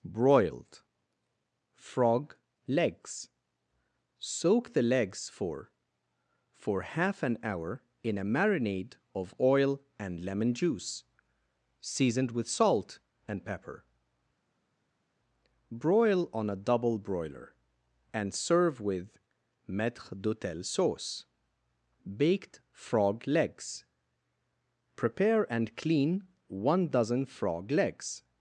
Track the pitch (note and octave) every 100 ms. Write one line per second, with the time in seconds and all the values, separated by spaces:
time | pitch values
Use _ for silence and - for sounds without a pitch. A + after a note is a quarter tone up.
0 | - G#2+ C3 C#3 F2 B1 - - _ _
1 | _ _ _ _ _ _ _ _ - -
2 | A#2+ A#2+ D3 - _ _ - C#3+ C#3+ E2+
3 | - - - _ _ _ _ _ _ _
4 | _ _ - - E3 A#3 A#3+ - A#2 B2+
5 | G2+ - - - F#2 C#2 - _ _ _
6 | _ _ _ _ _ _ - G2 F#2 D#3+
7 | F#3+ G3+ C3+ A2+ A2 F2+ E2 B2 _ _
8 | A2+ G2+ G2+ B2+ G#3 F3+ A2 F#2+ F2+ -
9 | _ G2 F2+ - C3 C#3 C#3 C#3 _ -
10 | G2 F2 F2+ G2 A#2 A#2+ F3 G2+ - -
11 | _ _ _ _ _ _ _ _ - -
12 | C3 A#2 C3 A#2 A2+ - A3 A#2+ - -
13 | _ _ - G2+ - F#2 - - _ _
14 | _ _ _ _ _ _ _ _ _ _
15 | _ _ _ _ _ _ _ A2+ D3+ G#3
16 | A3+ F#3 F3 A2+ G#2+ G2 G2+ A#2+ A#2+ A2
17 | G2+ F#2 D#2 C2 - _ _ _ _ _
18 | _ A2+ G2+ - - F3 F3 B2+ G#2 F#2
19 | F#2+ _ _ _ _ _ - F#2+ A#2 -
20 | - G2 G#2+ A2 F#2+ E2 F#2 - E3+ E2
21 | - - - _ _ _ _ _ _ _
22 | F#2+ G#2 D3+ G3 - - _ - - A2+
23 | G2+ A2 - D#3 A#2 - - - _ _
24 | _ _ _ _ _ _ _ _ _ -
25 | A#2 - G#3 A3 G3 A#2 A2 - D#3 D#3+
26 | C#3+ F#3 - _ _ F#2+ A2+ F3+ E3+ B2+
27 | A2 B2 C3+ - G2+ E2+ G2 D#3 C3+ -
28 | - - _ _